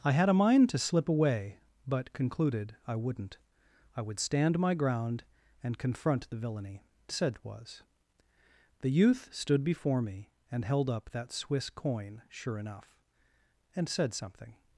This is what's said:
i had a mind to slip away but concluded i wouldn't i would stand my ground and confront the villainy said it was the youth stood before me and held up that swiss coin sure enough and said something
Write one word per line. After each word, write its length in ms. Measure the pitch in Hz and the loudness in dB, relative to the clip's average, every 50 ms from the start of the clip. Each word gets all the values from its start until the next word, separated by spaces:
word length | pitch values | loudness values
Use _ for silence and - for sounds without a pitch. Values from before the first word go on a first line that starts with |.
| - | 2
i 100 | 143 135 | 4 4
had 160 | 151 185 196 | 4 6 6
a 40 | 190 | 6
mind 360 | 190 202 220 247 277 254 247 | 6 6 8 8 8 8 6
to 100 | - 135 | 4 -2
slip 280 | - - - 170 - | -2 2 2 2 2
away 500 | - 160 151 156 147 123 107 98 101 - - _ _ _ _ _ | 2 2 4 4 4 2 0 -4 -8 -12 -16 _ _ _ _ _
but 240 | 131 135 127 127 - | -4 -2 -2 -4 -6
concluded 640 | - - 131 123 - - 160 147 120 110 104 107 110 _ _ | -4 -2 -2 -2 0 0 0 0 0 -2 -6 -8 -12 _ _
i 80 | - 117 | -6 -6
wouldn't 420 | 113 113 127 123 - 101 98 - _ _ _ _ _ _ _ _ _ _ _ _ | -4 -4 -4 -4 -6 -8 -10 -12 _ _ _ _ _ _ _ _ _ _ _ _
i 60 | 127 | -8
would 180 | 110 107 107 - | -8 -6 -6 -6
stand 380 | - - 151 143 147 165 170 | -2 0 2 2 4 4 2
my 160 | 170 180 180 185 | 2 2 0 2
ground 520 | 160 147 131 123 117 117 117 120 120 - _ _ _ _ _ _ _ - | 2 0 0 0 0 -2 -2 -4 -6 -8 _ _ _ _ _ _ _ -6
and 140 | 123 117 | -6 -6
confront 540 | - - 127 120 - - 160 143 123 - - | -2 -2 -4 -4 0 0 0 0 0 -2 -8
the 80 | 117 113 | -10 -8
villainy 480 | 117 120 110 107 101 98 98 95 _ _ _ _ _ - | -6 -8 -8 -8 -10 -10 -14 -16 _ _ _ _ _ -12
said 260 | - - 180 143 | -4 -2 -2 -2
it 80 | 107 - - | -2 -6 -14
was 380 | 107 104 110 113 - - - - _ _ _ _ _ _ _ _ _ _ _ _ _ _ _ _ _ _ _ | -14 -14 -14 -16 -18 -20 -20 -20 _ _ _ _ _ _ _ _ _ _ _ _ _ _ _ _ _ _ _
the 100 | - 131 | -2 2
youth 380 | 135 165 202 240 254 254 - - | 4 6 6 6 6 2 -4 -16
stood 320 | - - - - 147 139 139 | -12 -10 0 2 2 2 2
before 380 | 170 170 - - 147 135 127 | 0 -2 0 0 0 0 0
me 300 | 117 104 95 95 101 _ _ _ _ _ | -2 -4 -6 -12 -16 _ _ _ _ _
and 140 | 123 120 104 | -6 -6 -2
held 240 | 107 139 143 139 127 | 0 0 0 0 0
up 220 | 120 110 _ - | -2 -4 _ -8
that 200 | - 120 120 - | -8 -8 -8 -8
swiss 380 | - - - - 143 135 - - | -10 -12 -6 -4 -4 -4 -4 -6
coin 540 | _ - - 151 123 110 101 101 104 113 - | _ -6 -4 -4 -4 -4 -6 -10 -14 -16 -18
sure 320 | _ - - - 127 110 104 | _ -18 -10 -8 -6 -6 -6
enough 380 | 104 107 104 95 - _ _ _ _ _ _ _ _ _ _ _ _ _ _ _ _ _ _ | -6 -8 -10 -14 -18 _ _ _ _ _ _ _ _ _ _ _ _ _ _ _ _ _ _
and 140 | 185 170 | -4 -4
said 260 | - - - 165 120 - | -4 -2 -2 -2 -2 -2
something 440 | - 117 - - - 113 113 110 _ _ _ _ | -8 -12 -12 -14 -16 -18 -20 -20 _ _ _ _